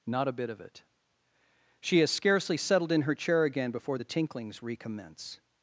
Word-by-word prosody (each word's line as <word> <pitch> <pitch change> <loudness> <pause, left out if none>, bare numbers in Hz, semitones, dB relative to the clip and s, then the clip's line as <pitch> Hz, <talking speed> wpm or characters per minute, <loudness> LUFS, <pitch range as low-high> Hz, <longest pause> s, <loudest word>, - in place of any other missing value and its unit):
Not 130 +4 -1
a - - +1
bit 120 -1 -6
of 110 - -10
it. - - -19 1.0
She 175 - +4
has 155 - +5
scarcely 195 -4 +3
settled 170 +1 +2
in 160 -2 +4
her 150 +1 0
chair 165 +1 +2
again 135 -4 -1
before 125 +3 -5
the 120 -2 -6
tinklings 130 -10 -5
recommence. 110 -8 -10
135 Hz, 180 wpm, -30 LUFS, 120-165 Hz, 1.0 s, has